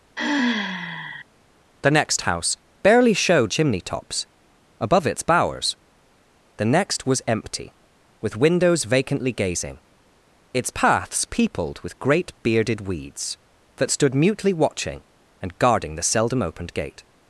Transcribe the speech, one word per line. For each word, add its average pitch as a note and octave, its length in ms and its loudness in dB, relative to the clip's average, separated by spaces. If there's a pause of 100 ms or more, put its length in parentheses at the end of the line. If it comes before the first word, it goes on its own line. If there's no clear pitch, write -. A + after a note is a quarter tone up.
(1800)
The C#3 80 2
next D3 320 2
house E2+ 340 -2 (260)
barely A#3 300 6
showed D3+ 400 2
chimney B2+ 320 0
tops, - 460 -8 (520)
above D3+ 280 2
its - 160 -4
bowers; G2+ 540 0 (800)
the G#2+ 80 0
next D3+ 420 0
was C3 200 0
empty, - 460 -4 (480)
with G#2 160 -4
windows F3 480 4
vacantly C3 480 0
gazing, E2+ 460 -4 (760)
its B2 180 -2
paths - 540 0
peopled F2 540 -2
with - 200 -12
great D#3 340 0 (100)
bearded A2 440 0
weeds C#2+ 500 -8 (400)
that B2+ 140 -2
stood C#3 220 2
mutely G3 400 2
watching A#2+ 500 -2 (380)
and F#2 180 -10
guarding F2+ 360 2
the E2 80 -6
seldom A#2 400 0
opened E2+ 300 -8
gate. C#2+ 300 -8 (260)